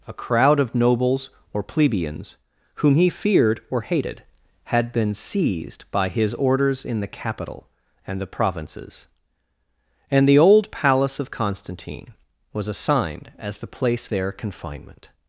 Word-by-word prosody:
A - - -10
crowd 135 +5 +3
of 130 -4 0
nobles 125 +2 +2 0.2
or 105 - -2
plebeians, 100 - -1 0.4
whom 145 -2 +4
he 180 +4 +5
feared 140 - +2
or - - -1
hated, - - -3 0.4
had 120 0 0
been 110 -3 0
seized 105 - -3
by 95 -2 0
his 105 +3 -1
orders 135 0 +1
in 110 -3 -3
the 100 - -5
capital - - -8 0.4
and 95 0 -5
the 95 - -6
provinces; 85 -4 -5 1.0
and 135 0 +5
the 140 +1 +8
old 205 +6 +7
palace 135 0 +2
of 140 - -5
Constantine 100 -4 -7 0.4
was 105 -1 -5
assigned 105 - -1
as 105 -1 -8
the - - -10
place 120 -2 -2
their 95 -2 -2
confinement. 85 -9 -11
120 Hz, 140 wpm, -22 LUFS, 100-135 Hz, 1.0 s, the